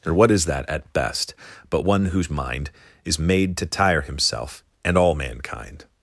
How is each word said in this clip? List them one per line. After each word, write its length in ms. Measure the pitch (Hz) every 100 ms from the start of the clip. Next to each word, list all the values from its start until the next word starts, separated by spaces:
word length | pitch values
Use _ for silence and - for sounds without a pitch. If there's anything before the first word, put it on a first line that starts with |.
Or 80 | 82
what 180 | 82 117
is 140 | 104
that 220 | 80 69 -
at 220 | 76 -
best, 420 | 78 62 - - - - - -
but 160 | 78
one 240 | 80 101 95
whose 220 | 95 80
mind 420 | 73 65 64 71 - - _
Is 140 | 87 85
made 380 | 80 95 95 87
to 80 |
tire 360 | 85 - 98 80
himself 600 | 69 71 - 57 58 - _ _
and 120 | - 90
all 180 | 87
mankind? 720 | 78 65 58 - - - - - _